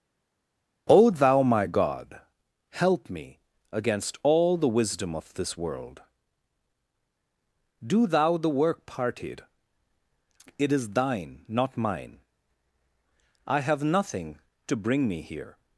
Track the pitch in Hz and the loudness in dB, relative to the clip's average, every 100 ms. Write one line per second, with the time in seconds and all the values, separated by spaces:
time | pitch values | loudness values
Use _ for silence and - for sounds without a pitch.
0 | _ _ _ _ _ _ _ _ - 165 | _ _ _ _ _ _ _ _ 6 8
1 | 233 160 135 135 131 110 95 98 80 65 | 8 6 4 4 4 2 0 0 0 -2
2 | 60 - _ _ _ _ _ - 180 180 | -12 -20 _ _ _ _ _ -2 0 0
3 | - 85 67 - _ _ _ 110 110 104 | -4 -12 -12 -20 _ _ _ -4 -2 -2
4 | - - 143 160 175 175 143 110 107 - | -6 -2 2 4 2 2 2 2 0 -4
5 | 92 80 - - 87 - 85 67 62 62 | -6 -8 -10 -10 -8 -6 -8 -8 -12 -20
6 | _ _ _ _ _ _ _ _ _ _ | _ _ _ _ _ _ _ _ _ _
7 | _ _ _ _ _ _ _ _ 113 202 | _ _ _ _ _ _ _ _ 0 2
8 | 226 160 160 170 160 135 160 - - - | 2 2 2 2 0 2 0 -2 -10 -4
9 | 123 - 69 - - _ _ _ _ _ | -4 -4 -12 -12 -18 _ _ _ _ _
10 | _ _ _ _ - - 135 143 113 101 | _ _ _ _ -20 -4 0 0 0 -2
11 | 131 113 73 67 - 113 131 - 110 82 | -2 -4 -8 -16 -6 -2 -2 -2 -4 -4
12 | 60 - _ _ _ _ _ _ _ _ | -10 -20 _ _ _ _ _ _ _ _
13 | _ _ _ _ - 143 135 147 151 180 | _ _ _ _ -4 -2 0 -2 0 0
14 | 196 95 80 76 _ _ - 117 101 139 | -2 -8 -10 -14 _ _ -6 -4 -2 0
15 | 127 85 78 78 64 _ _ | -2 -4 -8 -12 -14 _ _